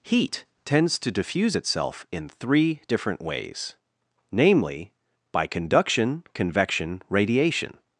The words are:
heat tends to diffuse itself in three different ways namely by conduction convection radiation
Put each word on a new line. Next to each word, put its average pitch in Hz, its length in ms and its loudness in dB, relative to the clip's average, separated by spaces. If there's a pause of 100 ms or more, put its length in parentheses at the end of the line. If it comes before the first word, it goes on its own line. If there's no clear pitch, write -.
heat - 420 -2 (200)
tends 156 340 2
to 123 120 -4
diffuse 165 440 -2
itself 73 580 -4
in 78 180 -8
three 151 580 0
different 107 340 -2
ways 60 540 -8 (560)
namely 101 600 4 (400)
by 80 160 0
conduction 123 760 0 (100)
convection 90 760 0
radiation 117 680 0 (220)